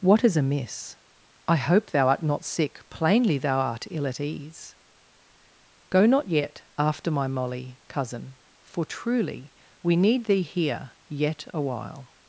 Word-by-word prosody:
What 200 +5 +6
is 230 -7 +5
amiss? 140 -4 -2 0.5
I 170 - +5
hope 175 - +3
thou 135 -4 +4
art 135 - +2
not 145 -2 0
sick 155 -4 -2
plainly 195 - +3
thou 135 0 0
art 115 -4 -2
ill 145 -3 -2
at 130 +1 -5
ease! 150 +2 -8 1.2
Go 190 +3 +7
not 270 +2 +4
yet 150 -5 -1
after 150 +3 0
my 140 -3 0
Molly, 125 -1 -5
cousin, 130 -1 -6 0.3
for 175 -3 -4
truly 225 - -3 0.3
we 170 0 +4
need 225 +7 +4
thee 200 -3 +3
here 155 -5 -3
yet 150 +1 -3
a 160 - -3
while.' 135 -1 -6
150 Hz, 150 wpm, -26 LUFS, 135-180 Hz, 1.2 s, Go